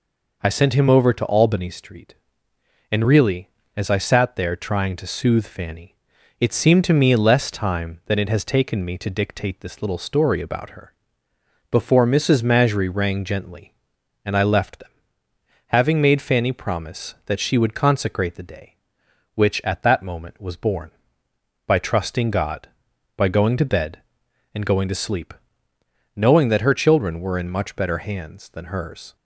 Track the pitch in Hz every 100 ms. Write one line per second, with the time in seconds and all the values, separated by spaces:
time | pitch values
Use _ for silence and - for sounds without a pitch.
0 | _ _ _ _ 101 - 143 123 139 131
1 | 123 - - 104 113 104 90 - - 85
2 | - _ _ _ _ _ _ _ _ 110
3 | 113 147 117 90 - _ _ - 104 98
4 | - 123 127 - 87 87 - 101 95 90
5 | - - 123 117 104 - 85 82 80 _
6 | _ _ _ _ 120 - 156 180 175 156
7 | 131 123 107 131 - - 101 87 82 85
8 | - 104 104 110 - 135 131 107 87 87
9 | 107 95 101 - 101 - 92 - 104 90
10 | - 143 151 95 82 - - - - _
11 | _ _ _ _ _ _ _ 120 - 127
12 | 120 139 - 139 120 120 120 104 92 95
13 | 101 98 95 98 85 87 - _ _ _
14 | _ _ 104 98 101 104 - - - _
15 | _ _ _ _ _ _ _ 120 131 160
16 | 143 143 - 127 120 123 - 85 80 -
17 | - - - 101 - 123 113 - 143 135
18 | 107 - 90 - 92 76 - _ _ _
19 | _ _ _ - 104 - 104 87 120 131
20 | 92 85 82 _ 95 87 110 90 71 _
21 | _ _ _ _ _ _ - 95 - 110
22 | - - 117 101 76 76 - _ _ _
23 | _ - 95 101 107 127 139 92 78 -
24 | _ _ _ _ _ 107 104 98 95 95
25 | - 95 - - _ _ _ _ _ _
26 | _ - 110 160 127 107 120 131 156 156
27 | 98 82 92 90 87 92 101 - 92 82
28 | 104 98 80 90 - - 82 92 80 -
29 | - _